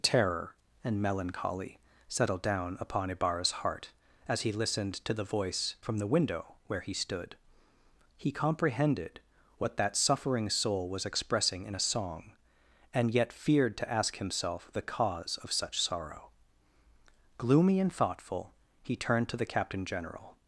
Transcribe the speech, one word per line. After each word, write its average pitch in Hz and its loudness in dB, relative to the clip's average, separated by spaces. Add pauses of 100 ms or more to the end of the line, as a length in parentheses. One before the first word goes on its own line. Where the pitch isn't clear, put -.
Terror 90 2 (280)
and 107 0
melancholy 95 -4 (300)
settled - 0
down 95 0
upon 95 -2
Ibarra's 90 0
heart - -4 (360)
as 120 0
he 113 0
listened 104 -2 (100)
to - 0
the 107 -2
voice 95 -2
from 113 -2
the 104 0
window 110 2 (120)
where 98 -2
he 98 -8
stood. - -6 (840)
He 143 -2
comprehended 143 0 (380)
what - -2
that 101 0
suffering 127 2
soul 98 0
was 95 -4
expressing 98 0
in 104 -8
a 92 -6
song 87 -4 (600)
and 120 2
yet 120 2
feared 139 4
to - -4
ask 110 0
himself 87 -6
the 104 -4
cause 90 -2
of - -8
such - -2
sorrow. - -6 (1080)
Gloomy 165 6
and 190 2
thoughtful, 92 -2 (280)
he 127 -2
turned 117 2
to - -4
the 120 0
Captain 98 -2
General. - -8 (120)